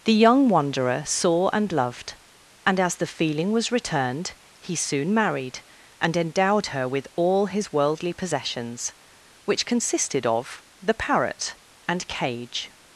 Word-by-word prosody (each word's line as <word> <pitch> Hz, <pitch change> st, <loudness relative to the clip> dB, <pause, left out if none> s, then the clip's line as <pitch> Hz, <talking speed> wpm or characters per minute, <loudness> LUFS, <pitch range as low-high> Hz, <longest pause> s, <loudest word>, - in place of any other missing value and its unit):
The 225 Hz, -, +5 dB
young 230 Hz, +5 st, +8 dB
wanderer 140 Hz, -, +2 dB
saw 180 Hz, +4 st, +3 dB
and 210 Hz, -2 st, +1 dB
loved, 125 Hz, -6 st, -3 dB, 0.5 s
and 195 Hz, -1 st, +4 dB
as 180 Hz, -1 st, +2 dB
the 170 Hz, -4 st, -4 dB
feeling 160 Hz, +3 st, 0 dB
was 230 Hz, 0 st, +1 dB
returned 150 Hz, -, -1 dB, 0.3 s
he 180 Hz, -, -7 dB
soon 145 Hz, +4 st, 0 dB
married 160 Hz, -, 0 dB, 0.4 s
and 165 Hz, +1 st, +2 dB
endowed 190 Hz, +5 st, +2 dB
her 130 Hz, -2 st, -3 dB
with 135 Hz, +1 st, -4 dB
all 185 Hz, +4 st, +3 dB
his 205 Hz, +1 st, -4 dB
worldly 155 Hz, +4 st, 0 dB
possessions, 125 Hz, -8 st, -4 dB, 0.5 s
which -, -, +1 dB
consisted 240 Hz, -, +1 dB
of 115 Hz, 0 st, -2 dB, 0.2 s
the -, -, +1 dB
parrot -, -, -1 dB, 0.3 s
and 175 Hz, +2 st, -2 dB
cage. 120 Hz, -5 st, -4 dB
170 Hz, 140 wpm, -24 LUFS, 140-195 Hz, 0.5 s, young